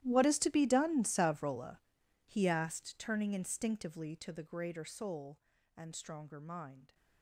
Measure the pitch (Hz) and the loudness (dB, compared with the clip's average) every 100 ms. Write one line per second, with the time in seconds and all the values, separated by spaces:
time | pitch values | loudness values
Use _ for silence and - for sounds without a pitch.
0 | 254 247 277 294 320 302 269 254 320 311 | 6 6 6 4 2 4 6 6 6 2
1 | 202 - 165 151 147 123 127 - _ _ | 2 4 2 2 -2 -4 -8 -14 _ _
2 | _ _ _ - 185 165 160 - - - | _ _ _ 2 2 2 0 -6 -12 -12
3 | - 214 208 196 180 - 226 220 165 160 | -4 -2 -2 -2 -4 -4 -2 -2 -6 -8
4 | 156 165 - 165 156 170 170 165 151 - | -8 -8 -10 -10 -10 -6 -6 -6 -10 -8
5 | 208 160 139 151 _ _ _ - 165 160 | -6 -6 -8 -16 _ _ _ -16 -12 -12
6 | - 151 151 151 156 175 143 135 143 _ | -10 -12 -12 -14 -10 -10 -10 -14 -20 _
7 | _ _ | _ _